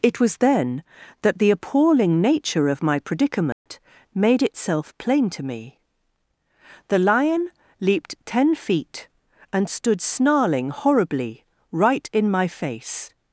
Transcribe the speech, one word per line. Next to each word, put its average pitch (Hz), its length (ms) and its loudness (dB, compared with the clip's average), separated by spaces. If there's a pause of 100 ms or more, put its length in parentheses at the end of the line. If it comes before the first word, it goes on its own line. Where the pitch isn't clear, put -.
It 240 160 0
was 240 180 0
then 180 480 0 (400)
that - 160 0
the 208 120 4
appalling 233 680 2
nature 190 480 0
of 139 140 -2
my 147 160 0
predicament - 800 -4 (340)
made 226 280 2
itself - 540 -4
plain 254 340 0
to - 120 -12
me. 120 380 -10 (1040)
The 196 120 2
lion 294 520 2 (300)
leaped 196 340 -2 (100)
ten 294 300 2
feet - 540 -6 (440)
and 196 160 0
stood 214 320 -2
snarling 220 680 0
horribly 143 760 -2 (260)
right 190 420 0
in 214 180 0
my 185 160 0
face. - 680 -10 (200)